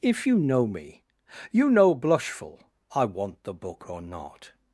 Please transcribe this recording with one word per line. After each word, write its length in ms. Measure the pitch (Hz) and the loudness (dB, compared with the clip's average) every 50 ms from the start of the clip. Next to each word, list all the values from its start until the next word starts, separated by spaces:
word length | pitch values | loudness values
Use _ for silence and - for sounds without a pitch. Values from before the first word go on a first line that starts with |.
If 260 | - 247 226 - - | 2 0 0 0 0
you 140 | 269 247 202 | 0 2 2
know 260 | 156 135 131 127 120 | 2 2 2 2 2
me, 380 | 107 98 85 76 73 - _ _ _ _ _ _ _ - - - - | 0 -4 -10 -12 -16 -20 _ _ _ _ _ _ _ -20 -20 -14 -2
you 180 | - 226 285 285 | 0 2 4 4
know 240 | 247 208 196 185 160 | 6 6 6 6 4
blushful 680 | 127 139 156 165 147 - - - - - 76 76 _ _ _ _ _ _ _ - | 2 2 2 2 2 0 -8 -12 -12 -14 -16 -18 _ _ _ _ _ _ _ -2
I 80 | 143 127 | -2 -2
want 400 | 107 87 95 101 98 87 _ _ | -2 -2 -6 -6 -6 -8 _ _
the 100 | 104 95 | -14 -14
book 360 | 78 - 92 85 _ - - | -10 -12 -12 -12 _ -14 -14
or 120 | 87 87 | -14 -12
not. 520 | 87 87 87 85 76 71 - _ - - _ _ _ _ | -12 -12 -14 -14 -14 -16 -18 _ -20 -20 _ _ _ _